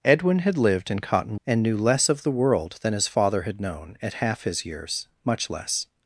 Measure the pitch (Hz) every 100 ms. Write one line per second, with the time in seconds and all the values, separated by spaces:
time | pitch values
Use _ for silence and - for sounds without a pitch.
0 | 123 156 180 180 185 170 113 92 - 98
1 | - 95 110 107 - 117 113 107 110 135
2 | - 143 151 127 131 101 82 - 110 104
3 | - - 101 101 104 104 98 78 80 101
4 | 107 - 117 104 - - 87 80 80 -
5 | - _ 123 113 - 82 - - - _